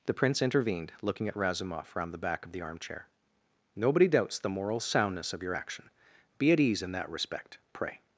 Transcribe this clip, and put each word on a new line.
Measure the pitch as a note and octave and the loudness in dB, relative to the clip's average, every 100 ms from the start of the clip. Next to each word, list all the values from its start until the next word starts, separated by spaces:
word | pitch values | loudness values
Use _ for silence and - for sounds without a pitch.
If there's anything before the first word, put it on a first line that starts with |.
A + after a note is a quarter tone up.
| - | -2
The | |
Prince | G#2+ C3 C#3 | 2 2 4
intervened, | B2+ C#3+ A2+ F2 D#2+ - | 2 2 2 -2 -6 -4
looking | G#2 - G#2+ | -4 -2 -4
at | G#2 | 0
Razumov | F#2+ F2+ F#2+ E2 - | -2 0 -6 -8 -6
round | F#2+ E2+ | -6 -6
the | E2+ | -4
back | F2+ E2 | -4 -4
of | E2+ | -6
the | F2+ | -10
armchair. | E2 E2 - - - _ _ _ _ _ _ | -8 -10 -10 -12 -14 _ _ _ _ _ _
"Nobody | - A#2+ D3+ F3+ | 0 2 6 6
doubts | D3 G2 - | 6 2 -4
the | G2 | -4
moral | F#2+ G2 A2+ | -2 -2 -2
soundness | - B2 G#2 F2+ D#2+ | 0 2 2 -2 -6
of | E2+ | -6
your | F2+ | -6
action. | E2+ - - - _ _ _ _ _ | -6 -6 -14 -16 _ _ _ _ _
Be | C#3+ | 4
at | E3+ | 6
ease | C3+ F#2+ | 4 2
in | F#2 | -2
that | F#2 E2+ | -6 -6
respect, | E2 - E2 - - _ | -6 -6 -8 -10 -20 _
pray." | - E2+ - _ | -6 -6 -6 _